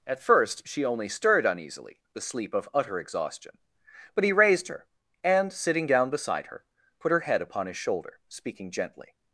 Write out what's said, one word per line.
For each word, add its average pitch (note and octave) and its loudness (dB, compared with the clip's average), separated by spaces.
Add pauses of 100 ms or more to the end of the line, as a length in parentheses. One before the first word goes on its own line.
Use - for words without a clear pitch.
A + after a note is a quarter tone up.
At C3 -4
first C#3+ 4
she - -4
only A#2 -2
stirred F#3+ 2
uneasily D#2+ -4 (120)
the A2 -10
sleep G#2+ -6
of G2 -2
utter G#2 0
exhaustion; - -8 (560)
but G3 4
he G3+ 2
raised G3 6
her, - -12 (360)
and, F#3+ 2
sitting D#3+ -2
down B2+ 4
beside F2 -4
her, - -18 (340)
put D#3+ -2
her E3+ 4
head A#2 0
upon F#2 -4
his F2+ -8
shoulder, - -4 (100)
speaking - -10
gently. - -8 (200)